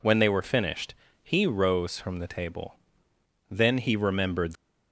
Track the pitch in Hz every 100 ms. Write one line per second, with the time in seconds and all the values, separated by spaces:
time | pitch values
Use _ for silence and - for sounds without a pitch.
0 | 110 110 107 98 - 127 90 - - -
1 | _ _ - 175 202 101 95 90 87 -
2 | - 90 87 - 87 87 87 _ _ _
3 | _ _ _ _ _ 95 113 127 120 107
4 | 101 95 95 90 85 82 _ _ _